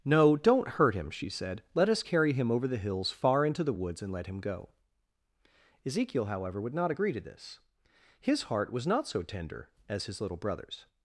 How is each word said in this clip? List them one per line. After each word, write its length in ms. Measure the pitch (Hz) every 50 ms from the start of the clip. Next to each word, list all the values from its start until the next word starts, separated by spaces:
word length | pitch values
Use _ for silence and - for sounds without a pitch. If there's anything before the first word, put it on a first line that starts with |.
| _
No, 320 | 135 151 156 156 151 151
don't 320 | 147 - 226 254 262 -
hurt 280 | - - - 135 127 98
him," 160 | 95 76 -
she 180 | - - - -
said." 340 | - - 92 92 92 98 _ _ _
Let 140 | - 180 214
us 140 | 226 214
carry 320 | - - 175 165 156 151 135
him 180 | 127 127 117
over 160 | 117 120 127
the 100 | 131 127
hills, 340 | 117 92 104 95 95 95 -
far 320 | - - - 131 131 143 147
into 180 | 151 151 - 165
the 100 | 143
woods, 300 | 113 92 92 87 85 -
and 100 | 104 98
let 140 | 95 87 85
him 140 | 98 95 98
go." 300 | 95 101 95 87 - - _ _ _ _ _ _ _ _ _ _ _ _ _ _ _ _ _ _ _ _ _ _ _
Ezekiel, 400 | 135 127 208 254 - - 127 107
however, 340 | 101 104 95 95 92 90 101
would 120 | 104 123 139
not 180 | 170 175 170
agree 220 | 151 175 202 208
to 80 | 139 101
this. 400 | - - - - - - - _ _ _ _ _ _ _ _ _ _ _ _ _
His 240 | - 254 294 285 -
heart 280 | - 120 104 104 -
was 160 | 110 123 120
not 200 | 165 214 285 311
so 140 | - - 98
tender 480 | 85 - - 95 82 73 - 57 58 _ _ _ _
as 180 | - 104 101 -
his 140 | - 98 -
little 180 | 107 92 87
brother's. 480 | 85 - 104 90 - - - - - - _ _ _